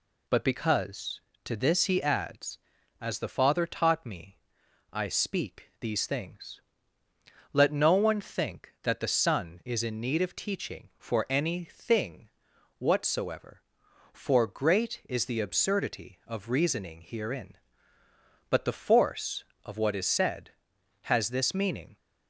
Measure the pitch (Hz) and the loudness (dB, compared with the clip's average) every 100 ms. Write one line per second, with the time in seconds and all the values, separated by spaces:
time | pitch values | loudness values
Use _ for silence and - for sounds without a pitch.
0 | _ _ _ 120 - - 165 127 98 98 | _ _ _ 0 2 0 2 2 0 -8
1 | - - _ _ - 110 131 175 - 180 | -12 -12 _ _ -8 0 2 2 2 2
2 | 147 117 87 - - - _ _ _ _ | 2 0 -4 -10 -16 -16 _ _ _ _
3 | 113 110 110 - 135 151 170 - 165 160 | -6 -4 -4 2 4 4 -2 2 2 2
4 | 117 90 98 _ _ _ _ _ _ 107 | -4 -12 -14 _ _ _ _ _ _ -6
5 | 104 - - 190 107 - - _ 113 107 | -2 -2 -2 -2 -4 -8 -20 _ -4 -4
6 | - 135 92 107 - - _ _ _ _ | -4 -6 -6 -14 -18 -18 _ _ _ _
7 | _ _ - - - 139 143 147 151 190 | _ _ -20 -20 -2 4 4 6 4 6
8 | 214 214 - - 135 82 - _ - 117 | 4 0 -4 -4 -4 -6 -18 _ -2 -2
9 | 113 - 175 147 87 85 123 117 113 110 | -2 0 2 0 -2 -12 -6 -4 -2 -4
10 | 120 156 180 - - 101 - 80 - _ | -2 0 -2 -4 -8 -6 -6 -10 -12 _
11 | - 117 - 135 160 175 170 - - 226 | 0 0 2 0 0 -4 -8 -16 2 2
12 | 101 78 64 _ _ _ _ _ 131 196 | 2 -10 -20 _ _ _ _ _ 0 2
13 | - - 90 80 - - _ _ _ _ | 0 -4 -4 -8 -12 -20 _ _ _ _
14 | - - - 127 110 - 143 196 233 - | -20 -12 2 4 4 2 2 4 2 -8
15 | - 127 - 113 104 - - 202 139 - | -4 -4 -2 -2 0 0 0 0 -2 -6
16 | 87 - - 113 104 131 170 123 92 80 | -16 -18 -10 -8 0 2 2 0 -6 -12
17 | - 113 107 135 95 - _ _ _ _ | -8 -6 -4 -6 -8 -18 _ _ _ _
18 | _ _ _ _ _ 127 - - - 233 | _ _ _ _ _ 0 0 -8 4 6
19 | 170 - - - - _ - 104 107 98 | 6 -2 -8 -10 -12 _ -12 0 0 2
20 | - - 180 85 87 _ _ _ _ _ | -2 0 0 -2 -14 _ _ _ _ _
21 | - 120 107 127 127 190 196 107 82 - | 0 0 0 -2 -2 0 -2 -4 -12 -20
22 | _ _ | _ _